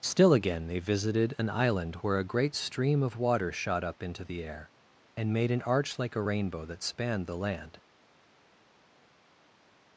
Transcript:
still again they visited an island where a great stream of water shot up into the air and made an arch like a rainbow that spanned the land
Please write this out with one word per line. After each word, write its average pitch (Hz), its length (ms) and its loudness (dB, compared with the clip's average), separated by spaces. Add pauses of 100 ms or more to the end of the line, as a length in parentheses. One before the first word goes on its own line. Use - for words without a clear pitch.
still 185 300 8
again 90 320 2
they 87 140 -2
visited 107 580 2
an 110 140 0
island 101 460 0
where 98 200 0
a 98 60 0
great 123 320 -2
stream 139 480 0
of 120 140 -2
water 117 340 2
shot 87 320 -2
up 85 180 -6
into 90 240 -8
the 87 180 -6
air 76 280 -10 (440)
and 110 160 0
made 117 200 2
an 123 100 0
arch 135 380 0
like 123 160 -4
a 107 80 -2
rainbow 101 460 -2
that 82 180 -10
spanned 113 420 -4
the 87 100 -6
land 87 440 -6 (2250)